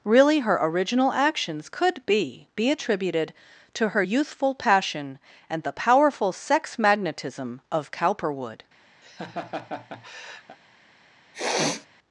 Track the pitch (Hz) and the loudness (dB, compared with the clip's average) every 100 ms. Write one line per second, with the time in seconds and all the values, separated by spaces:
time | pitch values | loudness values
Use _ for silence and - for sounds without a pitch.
0 | 208 240 285 302 226 180 160 170 190 247 | 6 6 6 4 2 2 2 0 0 2
1 | 262 - 285 311 - 156 - - 359 359 | 2 2 0 0 -6 -8 -10 -2 -2 -2
2 | - 214 143 - _ - 233 302 - 196 | 0 0 0 -8 _ -2 0 0 -2 -2
3 | 185 160 156 - - - _ - 214 208 | 0 -2 -4 -8 -20 -20 _ -2 0 2
4 | 180 240 302 - 269 262 240 196 - 151 | 2 0 -2 -2 -2 0 4 4 2 -8
5 | 143 135 _ - _ 160 - - - 262 | -10 -14 _ -20 _ -6 -6 -2 4 6
6 | 294 - 202 - - 294 - - 208 208 | 6 2 -2 -2 -2 -2 -2 0 2 2
7 | 180 - 143 131 127 123 _ 160 143 - | 0 -6 -10 -8 -10 -10 _ -6 -6 -2
8 | 170 208 165 139 123 110 _ _ _ _ | 0 0 -4 -6 -10 -12 _ _ _ _
9 | - - 156 180 - 160 - 147 - 127 | -20 -16 -12 -10 -10 -12 -10 -14 -14 -20
10 | - - - - - - _ _ _ _ | -18 -18 -18 -18 -20 -20 _ _ _ _
11 | _ _ _ - - - - - - _ | _ _ _ -8 -4 -2 -2 -4 -14 _
12 | _ | _